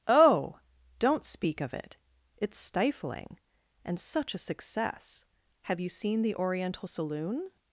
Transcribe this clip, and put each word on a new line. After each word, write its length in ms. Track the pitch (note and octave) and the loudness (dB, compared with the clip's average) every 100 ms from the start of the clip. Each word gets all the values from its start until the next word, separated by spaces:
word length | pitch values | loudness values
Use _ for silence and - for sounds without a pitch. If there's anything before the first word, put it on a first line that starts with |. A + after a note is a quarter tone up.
| - | 6
"Oh! 520 | C4 D#4+ F3 C3 - _ _ - - | 10 10 8 2 -10 _ _ -20 0
don't 240 | B3 B3 | 2 2
speak 380 | - - D#3+ D3+ | -2 -2 -2 -2
of 120 | C#3 | -6
it, 240 | - - - _ _ _ _ | -6 -12 -20 _ _ _ _
it's 200 | G#3 - | -4 -4
stifling. 840 | - F3 F#3 - C#3+ - - - _ _ _ _ | -2 0 0 0 -8 -8 -12 -18 _ _ _ _
And 140 | - F3 | -6 -4
such 340 | - D#4+ C#4+ | -2 -2 -2
a 40 | F#3+ | -6
success! 880 | - - - - A3+ - - - _ _ _ _ | -6 -6 -6 -4 -4 -6 -12 -12 _ _ _ _
Have 160 | - F3+ | -6 -4
you 100 | F3+ | -4
seen 320 | - G#3 A3 | -4 -2 0
the 140 | A3 | 0
oriental 520 | - F#3 F#3 F#3 - | 0 -2 0 -4 -6
saloon?" 680 | F#3+ - D#3 D3+ E3 C4 F#4+ _ _ | -8 -6 -4 -4 -4 -6 -8 _ _